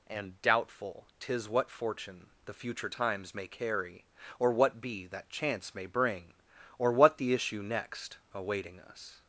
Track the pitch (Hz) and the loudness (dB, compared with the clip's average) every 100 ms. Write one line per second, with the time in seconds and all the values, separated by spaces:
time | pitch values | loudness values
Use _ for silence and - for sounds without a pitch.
0 | _ 107 98 95 117 113 - - 101 - | _ -10 -10 -2 4 4 2 -10 -12 -12
1 | - _ - 123 107 117 - - 117 104 | -20 _ -6 -6 0 0 0 -6 -6 -6
2 | - 92 90 _ - - 120 117 104 - | -12 -16 -20 _ -16 -10 -10 -8 -8 -2
3 | 117 101 92 101 95 - 117 104 90 90 | -2 -2 -8 -10 -12 -6 -2 -2 -4 -12
4 | _ - - - 123 117 131 117 120 104 | _ -20 -20 0 2 4 4 2 -8 -8
5 | 90 95 - - 151 107 - 98 95 120 | -10 -12 -10 -6 -4 -4 -8 -12 -6 0
6 | 127 95 85 - _ - - - 123 120 | 0 -2 -12 -20 _ -20 -20 0 2 10
7 | 151 - 127 123 - 107 101 113 - - | 8 8 2 2 0 -6 -4 -4 -6 -12
8 | - - _ 101 95 101 87 90 - - | -14 -18 _ -8 -4 -4 -4 -16 -20 -20
9 | - - | -20 -20